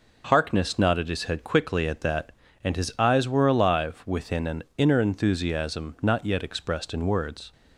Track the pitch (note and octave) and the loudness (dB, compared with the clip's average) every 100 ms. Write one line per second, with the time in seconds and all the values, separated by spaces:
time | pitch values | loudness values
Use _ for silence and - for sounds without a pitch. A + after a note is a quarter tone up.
0 | _ _ - C#3+ D3+ G#2 F2+ - F#2 F2 | _ _ 2 2 4 0 0 2 2 2
1 | E2 E2 - E2 - D#3 D3 F2+ D#2+ D2+ | -2 -6 -4 -6 0 0 2 -2 -2 -2
2 | D#2+ D#2 - - _ _ F#2+ F2 F2+ - | -2 -2 -6 -20 _ _ -4 -2 -4 0
3 | A#2 C3 B2+ C3+ C#3 C3 G2 E2 D#2 - | 2 2 2 2 2 4 4 2 -2 -8
4 | - F2 - E2+ E2 D#2+ - - C#3+ C3+ | -4 -4 -2 -2 -2 -4 -8 0 2 4
5 | G#2 G2 G#2+ F2+ F2 D#2+ D#2 D#2+ D#2 - | 2 2 0 2 -2 -2 -4 -6 -10 -2
6 | G#2 A#2 G#2 F#2 D2+ - - D#2+ - E2 | 0 0 0 -4 -4 -8 -6 -6 -4 -4
7 | F2 G2+ D2 D2+ - _ _ | 0 0 -2 -10 -18 _ _